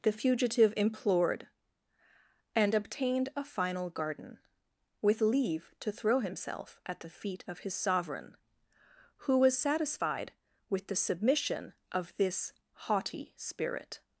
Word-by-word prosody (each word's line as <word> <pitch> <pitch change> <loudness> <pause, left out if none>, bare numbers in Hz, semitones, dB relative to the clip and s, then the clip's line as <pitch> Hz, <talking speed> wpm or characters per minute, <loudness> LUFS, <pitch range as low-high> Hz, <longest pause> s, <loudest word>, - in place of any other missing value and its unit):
The 220 - +5
fugitive 235 -1 +4
implored 205 -4 +2 1.1
and 215 -2 +5
obtained 255 +4 +1
a 285 - -2
final 180 -9 -2
garden, 155 -2 -6 0.6
with 210 +2 +4
leave 215 -8 +2
to 210 - -2
throw 225 +4 +2
himself 190 -6 -6
at 180 - -6
the 165 - -11
feet 185 +2 -7
of 180 -1 -8
his 195 - -5
sovereign, 180 -6 -1 0.8
who 265 -2 +2
was 260 0 +7
satisfied 300 +2 0 0.4
with 195 -1 -2
the 195 - -3
submission 225 - +2 0.2
of 180 -1 -3
this 190 -2 +1 0.2
haughty - - -2
spirit. - - -5
210 Hz, 125 wpm, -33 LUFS, 185-255 Hz, 1.1 s, was